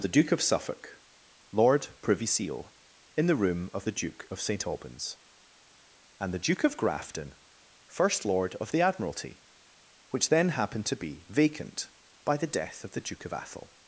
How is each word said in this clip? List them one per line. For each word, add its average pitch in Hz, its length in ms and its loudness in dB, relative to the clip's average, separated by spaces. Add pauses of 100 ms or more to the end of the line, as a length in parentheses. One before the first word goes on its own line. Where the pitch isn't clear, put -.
The - 160 2
Duke 156 140 6
of 160 100 2
Suffolk, - 580 -2 (520)
Lord 123 380 6 (120)
Privy 110 240 2
Seal, 76 480 -4 (420)
in 160 120 4
the 170 80 6
room 92 360 2
of 101 140 -6
the 110 80 0
Duke - 400 -8
of 95 80 -8
Saint - 260 -4
Albans, 67 520 -8 (1040)
and 92 120 -2
the 92 60 -2
Duke 160 240 0
of - 140 2
Grafton 73 580 -4 (500)
first - 400 0
Lord 92 360 2
of 107 100 -6
the 165 100 2
Admiralty, 117 640 -2 (680)
which - 180 0
then 170 220 6
happened 110 360 -2
to 135 100 -2
be 78 320 -8
vacant 151 600 0 (340)
by 147 140 0
the 160 100 -2
death - 380 -6
of 95 80 -12
the - 80 -6
Duke - 240 -12
of - 80 -6
Athol. - 420 -10 (120)